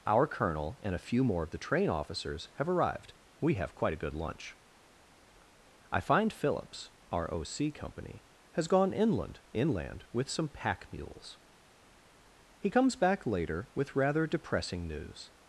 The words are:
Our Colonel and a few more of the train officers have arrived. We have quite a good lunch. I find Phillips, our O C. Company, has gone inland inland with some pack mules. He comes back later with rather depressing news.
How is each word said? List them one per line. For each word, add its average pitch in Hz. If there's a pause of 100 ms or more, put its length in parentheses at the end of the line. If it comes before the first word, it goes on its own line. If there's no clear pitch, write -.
Our 110
Colonel 80
and 95
a 85
few 120
more 92
of 82
the -
train 180
officers 76
have 147
arrived. 170 (260)
We 123
have 85
quite 98
a 76
good 71
lunch. - (1300)
I -
find 196
Phillips, - (220)
our 85
O 82
C. 147
Company, - (280)
has 165
gone 190
inland 190 (120)
inland 101
with 127
some 160
pack -
mules. - (1200)
He 202
comes 254
back 190
later 87
with 139
rather 147
depressing 90
news. - (160)